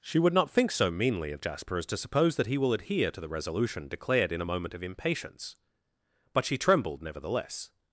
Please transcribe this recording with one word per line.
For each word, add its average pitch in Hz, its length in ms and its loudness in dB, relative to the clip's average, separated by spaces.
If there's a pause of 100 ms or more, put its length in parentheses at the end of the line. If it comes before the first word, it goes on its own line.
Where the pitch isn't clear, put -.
She - 180 0
would 170 140 6
not 175 160 4
think 247 220 4
so 95 180 2
meanly 87 420 0
of 73 100 -8
Jasper 82 360 -4
as 85 80 -2
to - 100 -4
suppose 156 400 2
that 117 120 0
he 131 100 -2
will 131 160 2
adhere 117 380 0
to 92 100 -12
the 80 80 -8
resolution 80 580 -2
declared 95 440 0
in 85 100 -2
a 85 40 0
moment 87 300 -2
of 87 80 -10
impatience; - 760 -6 (760)
but 131 120 2
she 135 120 0
trembled, 85 460 2
nevertheless. 78 680 -6 (220)